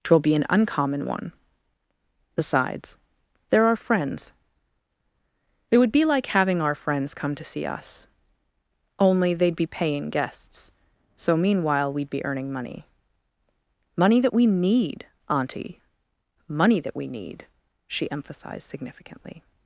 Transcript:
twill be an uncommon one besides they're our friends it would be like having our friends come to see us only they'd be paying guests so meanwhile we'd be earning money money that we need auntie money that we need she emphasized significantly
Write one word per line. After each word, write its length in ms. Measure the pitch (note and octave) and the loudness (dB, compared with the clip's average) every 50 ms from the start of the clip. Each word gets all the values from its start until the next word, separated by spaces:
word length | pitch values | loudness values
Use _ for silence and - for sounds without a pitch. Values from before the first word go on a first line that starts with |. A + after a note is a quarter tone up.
| _ | _
twill 160 | - E3+ D#3+ | 6 4 4
be 160 | D3 D3+ D#3 | 6 2 2
an 100 | D3+ - - | 2 2 2
uncommon 560 | - G3+ A3 G#3 - - C#3+ C#3 C#3 C#3+ C3+ | 2 2 2 0 0 -2 -2 -2 -2 -4 -4
one 280 | - - - - E3+ - _ _ _ _ _ _ _ _ _ _ _ _ _ _ _ _ _ _ _ _ | -6 -6 -6 -8 -10 -14 _ _ _ _ _ _ _ _ _ _ _ _ _ _ _ _ _ _ _ _
besides 640 | - D#3+ - - C3 B2+ - - - - - - _ _ _ _ _ _ _ _ _ _ _ | -6 -4 0 0 0 0 -2 -6 -10 -12 -18 -20 _ _ _ _ _ _ _ _ _ _ _
they're 160 | - A3 A3+ | 2 4 4
our 100 | A3+ A3+ | 4 2
friends 560 | - - - A#3 F#3+ D3 C#3 - - - - _ _ _ _ _ _ _ _ _ _ _ _ _ _ _ _ _ _ _ _ _ _ _ _ _ _ _ _ | -2 0 0 0 0 0 -2 -6 -10 -12 -18 _ _ _ _ _ _ _ _ _ _ _ _ _ _ _ _ _ _ _ _ _ _ _ _ _ _ _ _
it 80 | A#3 | 4
would 140 | A#3+ B3 A3+ | 6 6 6
be 140 | A#3 D4 D#4+ | 4 2 4
like 220 | D#4 D4 C4+ - | 4 2 0 0
having 340 | - - G3 F#3+ F#3+ F#3 E3+ | 2 2 2 4 4 2 0
our 140 | D#3 D3 D3 | 0 0 -2
friends 380 | - - D3+ D3 C#3+ C3+ D3 - | -2 -2 -2 -2 -2 -2 -4 -6
come 220 | - - C#3+ D3 | -6 -4 -4 -4
to 80 | - D3+ | -6 -10
see 240 | - - D3+ - | -10 -8 -8 -6
us 400 | C#2 - - - - - - - _ _ _ _ _ _ _ _ _ _ _ _ _ _ _ _ _ _ | -6 -6 -8 -10 -16 -20 -20 -20 _ _ _ _ _ _ _ _ _ _ _ _ _ _ _ _ _ _
only 380 | - G3 F#3+ F#3 F#3 F3+ F3+ F3 | 4 4 4 4 4 2 0 2
they'd 200 | E3 F3+ F3 E3 | 2 2 0 2
be 120 | - E3 | 0 -2
paying 420 | - - - F3 D#3 D3 C#3+ D3 D3+ | -4 -2 -2 -2 -2 -2 -2 -4 -4
guests 640 | - D3+ C3+ - - - - - - - - - _ _ _ _ _ _ _ _ _ | -2 -2 -4 -4 -6 -16 -20 -18 -16 -16 -16 -16 _ _ _ _ _ _ _ _ _
so 220 | _ - - E3 | _ 0 0 2
meanwhile 560 | D#3+ F3 G3+ G3+ F#3 E3 D3+ D3 C#3+ C#3+ C#3+ C#3 | 2 2 2 0 0 0 0 0 0 0 -2 -2
we'd 160 | D3 C#3+ C#3 | -4 -6 -4
be 160 | - C#3 - | -6 -6 -4
earning 260 | C#3+ C#3 C3+ C3+ C3+ | -4 -6 -6 -6 -6
money 360 | C3+ C3 B2 - - - - _ _ _ _ _ _ _ _ _ _ _ _ _ _ _ _ _ _ _ _ _ _ | -8 -8 -8 -10 -12 -14 -16 _ _ _ _ _ _ _ _ _ _ _ _ _ _ _ _ _ _ _ _ _ _
money 240 | - F3 G3+ A3+ B3 | 2 4 4 6 4
that 140 | B3 C4 - | 2 2 2
we 140 | A#3 A#3+ | 4 4
need 580 | A3+ G3 F3+ F3+ F#3 A3 B3+ G#3 D3 - - - _ _ _ _ - | 4 4 2 2 2 2 2 0 -2 -6 -10 -16 _ _ _ _ -2
auntie 500 | D3+ C#3 C3 C3 - - - - - _ _ _ _ _ _ _ _ _ _ _ _ _ _ | -2 -2 -2 -4 -6 -10 -10 -10 -14 _ _ _ _ _ _ _ _ _ _ _ _ _ _
money 320 | - D3+ D3+ E3+ A3 A3+ F3 | -10 0 2 4 4 4 2
that 160 | - C3 - | -2 -6 -8
we 100 | C#3+ C#3 | -8 -10
need 400 | C3+ B2+ A2 F#2 D#2 - - - _ _ _ _ _ _ _ _ | -8 -10 -10 -12 -12 -14 -16 -18 _ _ _ _ _ _ _ _
she 220 | _ - - - - | _ -6 -6 -6 -4
emphasized 580 | C#3+ D3 - - D3 - - - - - - | -6 -8 -10 -12 -16 -14 -12 -14 -14 -14 -12
significantly 760 | - - C#3 B2+ - - - - - - - _ - - - _ _ _ _ _ | -14 -14 -12 -12 -14 -14 -18 -20 -20 -20 -18 _ -18 -18 -18 _ _ _ _ _